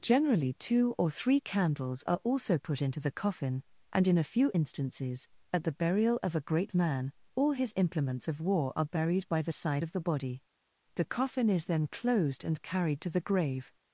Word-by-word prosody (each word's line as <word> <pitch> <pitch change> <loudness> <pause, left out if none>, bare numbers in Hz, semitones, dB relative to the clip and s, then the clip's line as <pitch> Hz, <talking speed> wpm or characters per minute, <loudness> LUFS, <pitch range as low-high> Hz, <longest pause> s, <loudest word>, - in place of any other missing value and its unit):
Generally 235 - +4
two 240 - +2
or 170 -3 +2
three 260 - +3
candles 145 - -1
are 175 - +2
also 245 -7 +2
put 145 -1 -4
into 140 +1 -1
the 145 -1 -2
coffin, 135 -9 -3 0.3
and 185 0 +4
in 180 -1 +6
a 165 - +3
few 245 - +2
instances, 135 -5 -1 0.2
at 175 -1 0
the 165 -4 -1
burial 210 +9 +2
of 170 -3 -1
a 150 - -3
great 170 +5 0
man, 145 -7 +1 0.2
all 280 +4 +3
his 260 -5 0
implements 155 -7 -1
of 150 -1 -3
war 160 -6 0
are 155 - +2
buried 170 +4 0
by 160 -3 0
the 165 - -1
side 155 -1 +1
of 165 - -5
the 185 - -2
body. 135 -6 -3 0.5
The - - +1
coffin 255 -2 0
is 175 -5 +1
then 160 -3 +1
closed 190 - 0
and 160 -2 -2
carried 170 -5 -1
to 180 - -2
the 180 - +1
grave. 155 -9 -1
165 Hz, 200 wpm, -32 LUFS, 145-200 Hz, 0.5 s, in